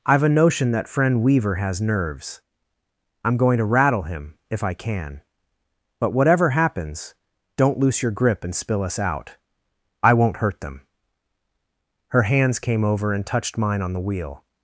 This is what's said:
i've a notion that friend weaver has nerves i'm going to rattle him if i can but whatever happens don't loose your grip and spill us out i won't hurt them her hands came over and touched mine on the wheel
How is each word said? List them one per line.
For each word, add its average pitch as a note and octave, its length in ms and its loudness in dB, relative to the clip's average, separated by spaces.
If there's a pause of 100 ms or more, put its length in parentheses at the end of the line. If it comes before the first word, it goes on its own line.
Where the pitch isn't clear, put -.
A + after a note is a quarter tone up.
i've C#3 180 4
a D3+ 60 4
notion D3+ 420 4
that A2+ 160 -2
friend C3 340 0
weaver A2+ 340 2
has F#2+ 240 -4
nerves F#2+ 640 -4 (800)
i'm A#2+ 140 0
going B2 220 2
to A2 60 0
rattle A#2+ 380 2
him D2+ 340 -10 (120)
if A2 140 -4
i F#2+ 100 -2
can E2 480 -8 (800)
but A2 120 -2
whatever D#3 380 2
happens F#2+ 640 -4 (420)
don't C3+ 220 2
loose C3+ 240 0
your A#2+ 100 -2
grip A2 320 0
and F2+ 120 -6
spill G#2 260 -2
us F#2 160 -4
out F2 400 -6 (640)
i A#2 120 6
won't A#2 240 2
hurt - 260 -2
them C#2 240 -12 (1200)
her B2 160 2
hands C3 360 2
came A2+ 240 0
over G#2 280 0
and G2+ 140 -2
touched - 320 -4
mine G#2 240 -2
on F#2 120 -4
the F#2 60 -4
wheel F2+ 440 -6 (200)